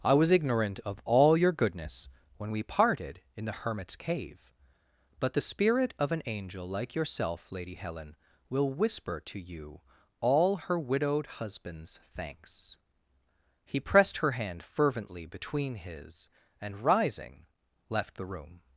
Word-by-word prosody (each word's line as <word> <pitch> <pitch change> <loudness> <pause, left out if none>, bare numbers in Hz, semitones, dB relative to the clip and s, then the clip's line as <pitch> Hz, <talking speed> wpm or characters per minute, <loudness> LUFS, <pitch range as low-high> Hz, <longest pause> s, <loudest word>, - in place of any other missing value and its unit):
I 135 - +6
was 160 +4 +6
ignorant 120 - +3
of 100 0 -7
all 140 +7 +8
your 180 +2 +5
goodness, 90 - -1 0.3
when 105 +1 -6
we 110 0 -3
parted - - +1 0.2
in 110 - -9
the 110 - -4
hermit's 105 -3 -2
cave. 170 +1 -5 0.8
But 130 0 -1
the 145 - +3
spirit 230 - +5
of 145 +2 0
an 165 -1 -1
angel 95 -5 -7
like 120 +6 -5
yourself, 115 - -1
Lady 90 -1 -9
Helen, 80 -3 -10 0.3
will 135 +1 +1
whisper 210 +11 -1
to - - -8
you 80 -4 -13 0.4
all 155 +11 +5
her 180 -2 -2
widowed 145 0 0
husband's 90 -9 -6 0.2
thanks." - - -4 0.9
He 140 - -3
pressed 195 +7 +6
her 150 -3 +2
hand 100 -9 -6
fervently 100 - -1
between 140 - -5
his, 85 -5 -7 0.3
and 105 0 -10
rising, - - +2 0.4
left - - -3
the 95 - -8
room. 90 -2 -12
115 Hz, 145 wpm, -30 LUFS, 90-150 Hz, 0.9 s, all